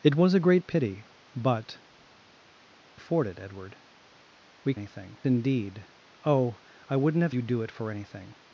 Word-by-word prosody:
"It 150 -1 +7
was 180 +3 +6
a 195 - +7
great 180 0 +5
pity, 110 - -1 0.3
but 120 -2 -1 1.2
Afford 165 -4 -1
it, 95 -2 -9
Edward 95 0 -14 0.9
we 135 - +1
anything 100 -3 -14
indeed. 120 -6 0 0.4
Oh, 130 -6 +3 0.3
I 135 - 0
wouldn't 160 +5 +3
have 170 -6 0
you 125 - +1
do 120 0 -2
it 110 - -6
for 110 -1 -7
anything!" 100 -1 -12
125 Hz, 150 wpm, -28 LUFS, 105-150 Hz, 1.2 s, It